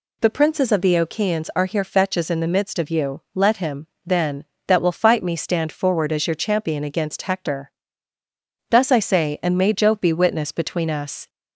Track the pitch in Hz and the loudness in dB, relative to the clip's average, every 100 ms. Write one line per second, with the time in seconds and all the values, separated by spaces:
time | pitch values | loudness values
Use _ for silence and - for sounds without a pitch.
0 | _ _ 220 - 302 311 254 196 180 170 | _ _ 0 2 0 2 0 2 4 2
1 | 165 - 196 165 156 170 185 214 190 196 | 0 -2 -2 -2 -2 -2 -2 -2 0 0
2 | 196 180 160 165 165 185 208 - 156 160 | 0 -2 -2 -2 0 0 -2 -4 -2 -2
3 | 139 139 _ 185 196 220 170 139 156 _ | -2 -6 _ 0 0 0 -4 -6 -12 _
4 | 170 180 156 139 - _ - 185 180 - | -2 -2 0 -6 -12 _ 0 2 2 2
5 | 220 240 175 170 - 170 156 - 185 170 | 2 2 0 -6 -2 -2 -2 -2 0 0
6 | 151 151 - 160 - 214 170 151 147 156 | -2 -2 -4 -4 -2 -2 -2 -4 -4 -4
7 | 156 - - 185 - 139 139 _ _ _ | -4 -6 -6 -4 -4 -6 -8 _ _ _
8 | _ _ _ _ _ _ _ 240 262 240 | _ _ _ _ _ _ _ 2 4 0
9 | - 180 151 147 180 180 190 214 214 220 | 2 0 0 -2 -2 2 2 2 2 2
10 | 175 160 180 156 147 - 156 175 160 151 | 0 2 2 0 -4 -4 -4 -2 -2 -4
11 | 143 - - _ _ | -6 -12 -18 _ _